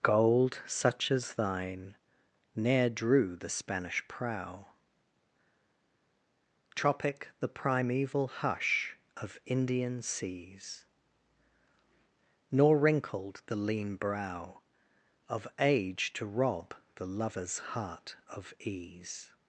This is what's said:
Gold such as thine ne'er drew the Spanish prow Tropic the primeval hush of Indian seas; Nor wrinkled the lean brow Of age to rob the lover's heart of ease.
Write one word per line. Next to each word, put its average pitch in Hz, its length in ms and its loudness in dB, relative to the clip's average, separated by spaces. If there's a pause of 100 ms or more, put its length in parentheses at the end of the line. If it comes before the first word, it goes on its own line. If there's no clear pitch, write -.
Gold 113 600 4
such - 460 0
as 127 240 -2
thine 95 600 -4 (600)
ne'er 123 320 4
drew 113 480 2
the 85 140 -10
Spanish - 580 -4
prow 98 600 -8 (2000)
Tropic - 540 0 (120)
the 127 100 -2
primeval 131 800 2
hush - 680 -2 (220)
of - 260 -10
Indian 123 560 0
seas; 92 880 -8 (1600)
Nor 147 280 8
wrinkled 135 680 2
the 113 100 -2
lean 104 400 0
brow 95 680 -4 (680)
Of 113 180 -4 (120)
age 113 560 2
to - 100 -6
rob 104 500 0 (200)
the 92 120 -6
lover's 95 520 -4 (180)
heart 95 400 -6 (180)
of - 260 -12
ease. 87 720 -10 (160)